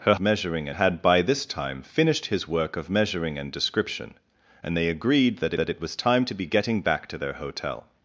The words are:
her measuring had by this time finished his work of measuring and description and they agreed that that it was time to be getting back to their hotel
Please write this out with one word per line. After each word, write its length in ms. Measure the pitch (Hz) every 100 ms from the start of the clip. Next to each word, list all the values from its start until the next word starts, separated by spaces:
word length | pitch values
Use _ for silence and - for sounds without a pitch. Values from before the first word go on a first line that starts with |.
her 140 | - 101
measuring 520 | 98 104 92 82 71
had 280 | 73 95 85
by 200 | 92 90
this 240 | 90 139 -
time 360 | 85 69 67
finished 440 | - - 160 147 -
his 200 | 98 -
work 300 | 80 78 87
of 120 | 78
measuring 520 | 101 104 90 82 71
and 120 | 71
description 640 | - - 110 104 - 57 - _ _ _ _
and 160 | - 85
they 100 | 85
agreed 520 | 80 117 143 127 104
that 140 | 80 80
that 140 | 80
it 120 | -
was 140 | 80
time 300 | - 120 123
to 100 | 127
be 100 | 98
getting 360 | 82 104 117 110
back 260 | 85 78 -
to 100 | 78
their 160 | 71
hotel 540 | 67 71 - 73 57 - _